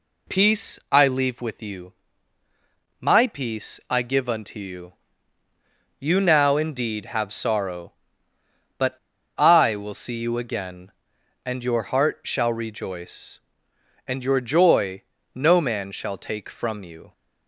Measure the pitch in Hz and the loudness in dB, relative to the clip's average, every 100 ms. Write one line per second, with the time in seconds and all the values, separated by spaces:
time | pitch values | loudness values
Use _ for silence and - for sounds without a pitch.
0 | _ _ _ 185 208 214 - - _ 143 | _ _ _ 2 2 4 0 -2 _ 4
1 | 139 131 131 123 117 - 107 95 90 _ | 4 2 -2 -2 -8 -6 -8 -8 -12 _
2 | _ _ _ _ _ _ _ _ _ _ | _ _ _ _ _ _ _ _ _ _
3 | 131 190 247 - 123 110 - - _ 123 | 2 4 2 -2 -4 -2 -4 -4 _ -4
4 | 123 135 123 113 107 107 95 90 87 _ | 0 -2 0 -6 -6 -8 -8 -10 -12 _
5 | _ _ _ _ _ _ _ _ _ _ | _ _ _ _ _ _ _ _ _ _
6 | 143 185 190 151 143 147 160 127 117 107 | 0 2 4 4 4 2 -2 -4 -4 -4
7 | 101 113 101 - 120 107 95 87 87 _ | -4 -4 -2 -2 0 0 -2 -8 -12 _
8 | _ _ _ _ _ _ _ _ 131 _ | _ _ _ _ _ _ _ _ -4 _
9 | _ _ _ - 156 170 127 104 104 101 | _ _ _ 2 6 6 6 0 -4 -4
10 | - 117 117 117 120 110 92 90 92 _ | -4 -2 -2 -4 -4 -6 -6 -12 -18 _
11 | _ _ _ _ - 127 120 117 110 131 | _ _ _ _ -8 -4 0 -2 0 0
12 | 151 - - - 120 113 113 107 101 90 | 0 -2 -6 -2 -2 -2 -6 -6 -8 -8
13 | 87 - - - _ _ _ _ _ _ | -8 -8 -10 -12 _ _ _ _ _ _
14 | - 131 127 135 120 156 180 127 98 95 | -8 -6 0 0 2 4 6 6 2 -8
15 | _ _ _ 127 147 180 139 104 98 - | _ _ _ 0 4 4 2 -4 -4 -6
16 | 107 98 - 107 - - 117 104 90 80 | -6 -8 -6 -8 -8 -6 -6 -6 -10 -16
17 | 92 _ _ _ | -18 _ _ _